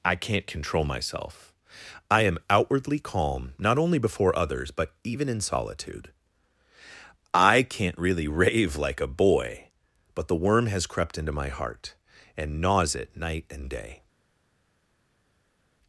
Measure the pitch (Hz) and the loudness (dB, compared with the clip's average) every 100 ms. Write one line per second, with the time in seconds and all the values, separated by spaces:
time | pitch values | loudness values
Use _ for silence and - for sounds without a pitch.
0 | 90 92 - 101 - 78 73 82 73 64 | -2 -2 -2 -4 -4 -8 -2 0 0 -2
1 | - - - - - _ _ - - - | -6 -8 -10 -14 -20 _ _ -20 -20 -20
2 | _ 110 107 82 - 101 - 139 135 147 | _ 4 4 0 2 2 4 0 0 -4
3 | - 98 73 65 62 - 104 131 170 165 | -2 -2 0 -2 -8 -2 2 2 2 2
4 | 113 - 92 - 80 65 64 - 80 _ | 0 2 2 2 -2 -4 -6 -4 -6 _
5 | 117 123 143 113 98 62 53 - - - | -8 -4 -4 -2 -2 -2 -4 -8 -12 -12
6 | - _ _ _ _ _ _ _ - - | -16 _ _ _ _ _ _ _ -20 -20
7 | - _ _ 87 95 120 127 - 92 85 | -20 _ _ 6 8 6 2 -2 -2 0
8 | 90 87 73 78 95 117 90 71 71 65 | 0 0 -2 2 2 2 0 -2 -4 -4
9 | 65 67 95 73 60 55 - _ _ _ | -6 2 4 4 0 -12 -20 _ _ _
10 | _ - 80 85 95 110 117 98 85 - | _ -10 -4 -2 2 2 2 -2 -4 -4
11 | 82 - 78 73 69 67 62 - - _ | -4 -4 -6 -4 -6 -6 -8 -8 -18 _
12 | _ - - - 76 76 92 98 80 65 | _ -20 -16 -10 -6 -2 2 2 2 -2
13 | - - 82 80 - 69 67 65 53 - | -8 -10 -8 -8 -10 -14 -10 -10 -10 -20
14 | _ _ _ _ _ _ _ _ _ _ | _ _ _ _ _ _ _ _ _ _
15 | _ _ _ _ _ _ _ _ | _ _ _ _ _ _ _ _